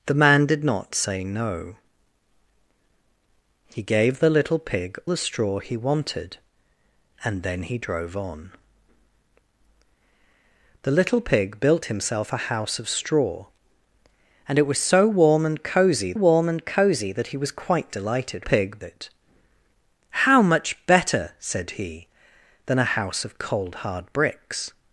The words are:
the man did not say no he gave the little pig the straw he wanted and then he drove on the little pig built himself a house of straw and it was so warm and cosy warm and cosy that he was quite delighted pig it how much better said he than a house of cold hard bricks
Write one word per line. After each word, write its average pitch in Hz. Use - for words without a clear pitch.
the 143
man 143
did 147
not 110
say 95
no 98
he 113
gave 113
the 160
little 156
pig 92
the 175
straw 98
he 117
wanted 120
and 101
then 90
he 120
drove 85
on 92
the 135
little 185
pig 104
built 160
himself 107
a -
house 110
of 113
straw 98
and 139
it 147
was 139
so 190
warm 160
and 156
cosy 131
warm 170
and 165
cosy 135
that 117
he 139
was 139
quite -
delighted 104
pig 104
it -
how 269
much -
better 165
said -
he 85
than 127
a 123
house 98
of -
cold 92
hard 90
bricks -